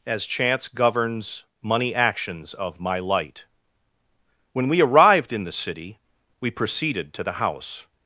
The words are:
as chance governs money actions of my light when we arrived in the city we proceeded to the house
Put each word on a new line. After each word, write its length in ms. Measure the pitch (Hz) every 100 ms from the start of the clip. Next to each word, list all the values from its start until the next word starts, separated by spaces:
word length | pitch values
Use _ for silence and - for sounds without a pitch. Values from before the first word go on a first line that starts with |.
as 200 | - 110
chance 420 | - - 123 131 -
governs 760 | - 120 117 117 113 107 - _ _
money 320 | 107 113 123
actions 600 | 113 117 - - 85 78
of 240 | - 95 85
my 180 | 90 92
light 480 | 92 95 76 - - _ _ _ _ _ _ _ _ _ _
when 160 | 131 127
we 140 | 175
arrived 500 | 139 139 196 190 131
in 120 | 113
the 80 | 87
city 480 | - - 80 87 107 _ _ _ _
we 100 | 123
proceeded 640 | - 110 - 156 104 76
to 100 | -
the 100 | 92
house 520 | 90 107 69 - - - _